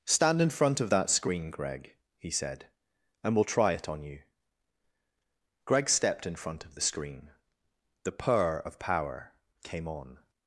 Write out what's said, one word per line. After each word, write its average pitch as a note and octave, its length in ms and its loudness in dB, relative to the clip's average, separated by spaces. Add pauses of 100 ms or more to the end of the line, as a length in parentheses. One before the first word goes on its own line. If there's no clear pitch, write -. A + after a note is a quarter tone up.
"Stand E3 360 4
in E3 80 6
front C#3+ 320 2
of G#2 100 2
that F#2+ 220 4
screen, E2+ 400 0
Greg," C2+ 460 -8 (200)
he E2+ 140 -8
said, - 360 -6 (540)
"and A2+ 140 0
we'll G#2+ 80 6
try G#2 300 4
it E2 180 -4
on D2+ 140 -6
you." C#2+ 180 -12 (1400)
Greg C#3 240 2
stepped - 380 0
in F2 80 -6
front D#2+ 280 -8
of - 120 -18
the D2+ 60 -8
screen. D2 500 -6 (720)
The G2 80 -2
purr F2+ 480 2
of - 200 -10
power C#2+ 540 -4 (300)
came E2 240 -8
on. C2+ 320 -10 (280)